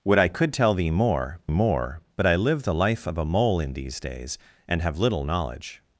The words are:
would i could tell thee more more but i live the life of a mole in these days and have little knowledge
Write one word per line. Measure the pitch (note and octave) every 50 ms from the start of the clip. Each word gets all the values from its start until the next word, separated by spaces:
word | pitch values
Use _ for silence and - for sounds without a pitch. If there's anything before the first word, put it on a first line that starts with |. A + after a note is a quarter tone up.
| _
would | G2 G2+
i | G2+ F#2 E2+
could | - - E3 D#3
tell | - - B2+ A2 G#2
thee | F#2 F2 D#2+
more | D#2+ F#2 A#2 A#2+ F2 C2+ C2 C2+ D#2+ - _ -
more | D#2 F2 A2 A2+ E2 B1+ A#1+ B1 D2+ D#2+ _ _ _
but | - F#2+
i | F#2 E2+
live | F2 G#2 C3+ D#3+ D3
the | - G#2
life | E2 D#2+ F#2 G#2+ A2+ - -
of | F2+ E2 E2
a | D#2+
mole | D#2 E2 G2+ B2 A#2 F#2+ E2+
in | D2+ C2+
these | C2 C2+ C2+ C2 B1+ -
days | - C2+ B1+ B1+ B1 B1 - - - - _ _ _
and | - F2+ E2 E2
have | E2+ D2 E2
little | G#2+ B2 G#2+ D2+ C#2
knowledge | C#2+ E2+ F2+ D#2+ A#1+ A#1+ - - - - - _ _ _